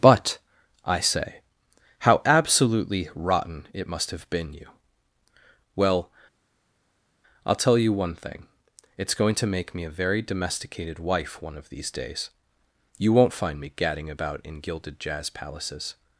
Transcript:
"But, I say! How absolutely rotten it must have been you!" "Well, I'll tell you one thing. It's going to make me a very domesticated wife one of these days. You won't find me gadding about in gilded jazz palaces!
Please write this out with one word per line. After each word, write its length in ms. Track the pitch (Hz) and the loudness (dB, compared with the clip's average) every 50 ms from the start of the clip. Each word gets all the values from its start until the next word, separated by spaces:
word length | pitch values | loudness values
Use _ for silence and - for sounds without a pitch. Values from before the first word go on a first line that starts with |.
"But, 380 | - - 123 104 - - - - _ _ _ _ _ _ _ _ _ | 12 10 10 10 4 -6 -8 -8 _ _ _ _ _ _ _ _ _
I 160 | - 90 87 | -2 -2 0
say! 420 | - - - 82 - - - - _ _ _ _ _ _ _ _ _ _ _ _ | 0 -2 -2 -2 -4 -6 -10 -18 _ _ _ _ _ _ _ _ _ _ _ _
How 240 | - 123 110 - - | 6 6 6 6 6
absolutely 840 | 131 151 160 151 - - - 139 117 113 110 - - 101 95 85 - - | 4 4 4 4 4 2 4 4 4 2 0 0 0 -2 -4 -4 -6 -8
rotten 540 | - 82 90 92 87 - 85 82 73 - - | -6 0 2 2 0 0 -4 -12 -12 -14 -12
it 160 | - 98 87 | -10 -10 -8
must 220 | - 87 80 - - | -6 -4 -6 -6 -6
have 180 | - 82 - _ | -6 -12 -8 _
been 220 | - 85 82 76 73 | -4 -4 -4 -6 -12
you!" 140 | - - - - _ _ _ _ _ _ _ _ _ _ _ _ _ _ _ _ _ _ _ _ | -16 -18 -20 -20 _ _ _ _ _ _ _ _ _ _ _ _ _ _ _ _ _ _ _ _
"Well, 340 | 95 98 95 92 90 87 _ _ - - _ _ _ _ _ _ _ _ _ _ _ _ _ _ _ _ _ _ _ _ _ _ _ _ | 2 2 4 4 2 -2 _ _ -20 -20 _ _ _ _ _ _ _ _ _ _ _ _ _ _ _ _ _ _ _ _ _ _ _ _
I'll 100 | - 104 | 0 0
tell 220 | - - 131 120 | 2 4 4 4
you 160 | 120 113 110 | 6 4 2
one 220 | 104 98 92 87 85 | 2 0 -2 -4 -4
thing. 320 | - - - - - 87 _ _ _ _ _ _ - _ _ _ | -8 -12 -14 -14 -14 -18 _ _ _ _ _ _ -20 _ _ _
It's 180 | - 95 - - | -8 -6 -4 0
going 200 | - 107 107 107 | 2 2 2 2
to 100 | - 120 | 0 -2
make 280 | 104 95 90 87 - - | -2 -2 -4 -4 -6 -8
me 100 | 90 85 | -8 -8
a 60 | 80 | -8
very 320 | 76 85 92 92 98 110 | -4 -2 -2 0 0 -2
domesticated 760 | 113 - 98 92 90 90 - - - - - - 85 82 80 80 | -2 -4 -4 -2 -2 -4 -4 -6 -8 -10 -10 -8 -8 -8 -8 -8
wife 440 | 82 87 92 87 76 - - - | -4 -2 -2 -2 -2 -6 -12 -12
one 140 | 73 80 73 | -12 -12 -12
of 120 | 73 69 _ | -14 -14 _
these 220 | - 73 73 - | -14 -10 -10 -8
days. 400 | - 71 64 60 - - - - _ _ _ _ _ _ _ _ _ _ _ _ _ | -8 -8 -8 -8 -8 -10 -10 -12 _ _ _ _ _ _ _ _ _ _ _ _ _
You 160 | - 98 110 | -2 2 4
won't 220 | 113 123 127 117 - | 6 6 6 4 2
find 260 | - 101 85 76 73 | -4 -6 -6 -4 -8
me 140 | 71 71 _ | -12 -14 _
gadding 320 | - 85 80 76 76 78 76 | -2 -2 -2 -2 -4 -8 -10
about 320 | 76 73 80 76 73 - | -8 -6 -6 -6 -6 -8
in 180 | - 78 78 73 | -10 -12 -14 -10
gilded 380 | 76 - 82 80 - 78 71 _ | -8 -8 -8 -8 -10 -14 -14 _
jazz 300 | - 76 76 76 76 - | -8 -8 -8 -6 -8 -10
palaces! 680 | _ - - 73 73 82 - - 73 - - - - _ _ _ _ | _ -10 -12 -12 -12 -10 -10 -10 -10 -10 -12 -12 -12 _ _ _ _